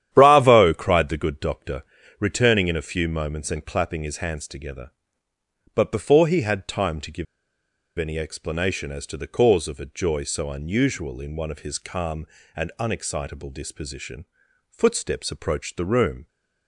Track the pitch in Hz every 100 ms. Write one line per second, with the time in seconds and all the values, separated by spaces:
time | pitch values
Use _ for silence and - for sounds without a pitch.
0 | _ - 139 147 127 117 90 78 - 87
1 | 76 78 85 71 80 71 - 65 _ _
2 | - _ 104 - 123 107 90 80 - 87
3 | 82 80 76 76 - 78 - 95 85 80
4 | 76 - 85 78 - 69 71 65 64 _
5 | _ _ _ _ _ _ _ - 104 104
6 | - 147 165 175 107 101 - - 92 80
7 | - 80 80 _ _ _ _ _ _ -
8 | 78 78 78 - 85 80 95 - 76 71
9 | - 71 73 - 120 92 78 71 69 -
10 | 90 76 71 - 71 71 78 107 135 -
11 | 73 62 71 78 78 76 76 69 - 92
12 | 85 78 76 _ _ - 82 - 117 90
13 | - 78 73 71 71 69 67 - 73 69
14 | - 62 - _ _ _ _ _ 226 -
15 | - 73 - - - 76 - - 87 123
16 | 98 65 71 _ _ _